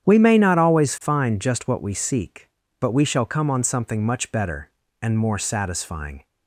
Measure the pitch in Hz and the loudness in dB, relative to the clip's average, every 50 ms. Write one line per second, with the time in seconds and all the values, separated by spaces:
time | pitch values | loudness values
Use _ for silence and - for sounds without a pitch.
0 | _ 190 208 220 220 226 226 214 208 190 180 170 165 165 165 160 151 127 - - | _ 6 6 6 6 6 6 6 6 4 4 4 4 4 4 4 2 0 -2 -6
1 | - - 147 147 135 120 110 98 - 131 120 - - - 123 - - 101 98 - | -4 -2 -2 0 0 -2 -2 -2 -2 -2 -2 -2 -2 -4 -4 -4 -4 -6 -6 -6
2 | - - 139 120 87 - _ - _ _ _ _ _ _ _ _ - 120 110 139 | -6 -4 -4 -4 -4 -6 _ -20 _ _ _ _ _ _ _ _ -4 -2 0 0
3 | 151 - - 143 113 - - 156 156 147 135 127 120 - - 123 113 - 113 107 | 0 0 0 -2 -2 -2 -2 -2 -2 0 0 -2 -2 -2 -4 -4 -4 -4 -4 -2
4 | 107 113 123 - - _ - 113 101 87 78 71 - _ _ _ _ _ _ _ | -2 -2 -2 -4 -6 _ -4 -4 -4 -4 -6 -10 -12 _ _ _ _ _ _ _
5 | - 113 110 110 110 113 104 95 - - - 104 101 90 87 - - - 87 78 | -4 -2 0 0 0 0 -2 -4 -6 -6 -4 -4 -4 -4 -6 -8 -8 -10 -10 -10
6 | 73 71 71 69 _ _ _ _ _ | -10 -12 -12 -16 _ _ _ _ _